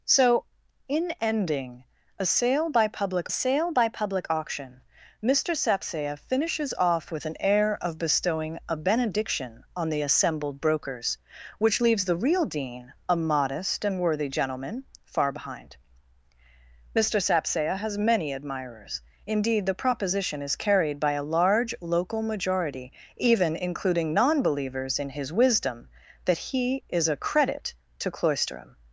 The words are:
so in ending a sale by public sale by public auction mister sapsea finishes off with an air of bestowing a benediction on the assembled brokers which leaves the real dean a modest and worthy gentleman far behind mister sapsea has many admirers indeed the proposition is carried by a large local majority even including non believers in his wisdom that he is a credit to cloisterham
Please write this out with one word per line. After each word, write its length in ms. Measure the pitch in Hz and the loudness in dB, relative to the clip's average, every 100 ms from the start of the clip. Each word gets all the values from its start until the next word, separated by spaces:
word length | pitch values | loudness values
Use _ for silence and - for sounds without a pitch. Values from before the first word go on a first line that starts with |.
| - | 2
so 380 | - 247 240 _ _ _ _ - | 4 6 4 _ _ _ _ -2
in 260 | 302 349 - | -2 -2 -2
ending 640 | 220 220 175 143 127 123 - _ _ - | 0 0 0 -2 -4 -14 -20 _ _ -4
a 80 | |
sale 460 | 190 - 240 277 330 | -2 2 2 2 2
by 160 | 247 214 | 2 2
public 440 | - 202 180 - | 0 0 0 -2
sale 440 | - 254 277 349 | -2 0 0 2
by 160 | 285 233 | 2 0
public 420 | - 208 190 - | 0 -2 -2 0
auction 520 | 160 156 - 131 127 _ _ - _ | -2 -2 -8 -10 -16 _ _ -20 _
mister 320 | 220 277 - | 0 2 0
sapsea 680 | 320 240 196 - 160 147 147 | -2 0 0 -2 -4 -4 -6
finishes 540 | - 262 330 - 285 | -2 -2 0 -2 -4
off 400 | - 180 170 - | 0 2 2 -2
with 120 | 156 | -6
an 120 | 202 - | -6 -2
air 400 | 196 208 214 208 | 2 2 2 0
of 180 | 175 160 | -4 -2
bestowing 600 | 165 - 185 160 156 160 - | -2 0 0 -2 -4 -6 -6
a 80 | |
benediction 880 | 156 160 233 233 180 214 - 127 117 - 180 | -2 2 2 2 0 -2 -4 -6 -10 -12 -4
on 140 | 160 | -2
the 120 | 151 | 0
assembled 560 | 143 - 175 156 143 139 | 0 2 2 0 -4 -2
brokers 580 | 156 156 - 123 117 - _ - - - | 0 0 -2 -6 -6 -8 _ -20 -20 0
which 240 | 220 - | 0 4
leaves 240 | 233 220 | 2 2
the 120 | 180 170 | 0 0
real 280 | 247 370 247 | 2 2 0
dean 460 | 151 131 123 123 - - | -2 -6 -10 -14 -14 -2
a 60 | |
modest 680 | 175 160 151 135 143 190 - | 0 4 2 2 -2 -4 -2
and 160 | 208 185 | -2 0
worthy 260 | 175 151 143 | 0 0 -2
gentleman 560 | 143 135 131 135 240 - - | -2 -2 -4 -6 -8 -10 -20
far 260 | _ - 139 | _ 0 0
behind 460 | 139 139 123 123 - _ - _ _ _ _ - - - - - | -2 -10 -12 -14 -20 _ -20 _ _ _ _ -20 -20 -20 -20 -2
mister 260 | 226 214 208 | 0 2 0
sapsea 580 | - 170 - 165 156 190 | 2 0 2 -2 0 -2
has 200 | 214 202 | -4 0
many 360 | 214 226 151 | 2 2 0
admirers 680 | 135 143 135 127 113 104 - - _ | -6 -6 -6 -8 -12 -12 -14 -14 _
indeed 420 | - 214 214 220 190 | -2 0 2 2 0
the 140 | 185 | 0
proposition 640 | 254 240 185 190 185 143 | 0 0 -2 -2 -2 -4
is 140 | 143 - | -4 -2
carried 420 | 208 202 156 143 | 2 4 4 0
by 140 | 147 | 0
a 180 | 147 147 | 0 0
large 420 | 160 185 214 233 - | 2 4 2 0 -6
local 420 | 170 170 180 220 | -2 -2 0 -4
majority 680 | 220 214 185 185 160 131 127 - - - | -2 -2 -2 0 -2 -6 -12 -18 -20 0
even 380 | 240 220 170 | 4 4 4
including 580 | 156 180 175 190 170 160 | 0 -4 0 2 2 2
non 300 | 170 254 311 | 2 4 4
believers 560 | 180 143 135 131 131 143 | 2 0 -2 -4 -4 -4
in 120 | 139 | -4
his 200 | 143 139 | -4 -2
wisdom 580 | 175 254 226 135 117 120 - - - | 4 4 4 -2 -6 -16 -20 -20 -4
that 140 | - 170 | 0 0
he 440 | - 262 247 269 _ | 0 -2 0 -2 _
is 180 | 180 160 | 0 0
a 80 | |
credit 580 | 147 - 302 247 - - - _ _ | -2 0 2 2 0 -10 -14 _ _
to 120 | 180 | -6
cloisterham 640 | - 165 143 - 123 - - - | 0 0 0 -4 -6 -16 -20 -20